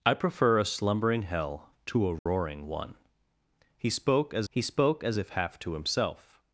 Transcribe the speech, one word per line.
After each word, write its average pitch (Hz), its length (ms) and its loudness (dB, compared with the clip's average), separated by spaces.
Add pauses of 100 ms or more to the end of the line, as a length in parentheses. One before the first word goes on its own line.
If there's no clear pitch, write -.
I 123 120 4
prefer 123 420 4
a 104 80 4
slumbering 107 560 0
hell 80 520 -6 (120)
to 107 220 0
a 85 80 0
roaring 80 500 -2
one." 76 300 -8 (800)
He 120 140 -2
spoke 143 420 0
as 107 160 -2
he 123 140 -2
spoke 151 400 0
as 107 160 -2
if 95 120 -4
half 90 320 -4
to 85 120 -6
himself. - 680 -4 (100)